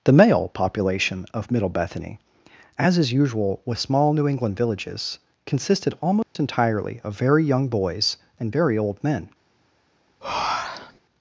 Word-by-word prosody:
The - - +6
male - - +8
population 95 -1 -1
of 110 0 -7
Middle 115 -6 +1
Bethany, 85 - -5 0.6
as 175 0 +3
is 150 -8 +2
usual 110 -8 +1
with 120 -2 -3
small 145 +4 +2
New 150 -1 +2
England 125 -8 -2
villages, 115 -5 -3 0.3
consisted 185 +8 0
almost 195 +7 -1
entirely 120 -5 -1
of 105 -1 -9
very 145 +5 +4
young 135 -2 +1
boys 105 -2 0 0.2
and 115 -4 -5
very 155 -4 +2
old 105 -2 -3
men. 150 -1 -2
120 Hz, 135 wpm, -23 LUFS, 105-145 Hz, 0.6 s, male